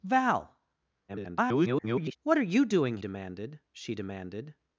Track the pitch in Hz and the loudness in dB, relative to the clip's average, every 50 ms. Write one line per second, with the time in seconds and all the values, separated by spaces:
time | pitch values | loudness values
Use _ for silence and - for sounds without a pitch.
0 | - 190 254 262 262 247 175 98 73 - _ _ _ _ _ _ _ _ _ _ | -2 2 2 2 4 4 2 0 -2 -8 _ _ _ _ _ _ _ _ _ _
1 | _ - 101 98 101 90 87 90 - - 117 139 175 196 123 - - 110 120 - | _ -12 -10 -10 -8 -6 0 0 2 2 4 4 4 4 2 0 0 0 -2 0
2 | 160 147 - _ _ 294 330 311 247 175 180 254 285 208 214 175 143 123 117 101 | -2 -4 -8 _ _ 2 4 4 4 4 4 4 4 4 4 2 2 2 0 -2
3 | 98 101 95 98 95 92 92 90 107 135 151 147 _ _ _ - - - 117 104 | -4 -6 -6 -6 -6 -8 -8 -8 -10 -10 -12 -16 _ _ _ -14 -8 -8 -6 -6
4 | 98 95 98 95 92 90 92 104 131 156 147 _ _ _ _ | -6 -8 -8 -8 -10 -8 -10 -10 -10 -12 -16 _ _ _ _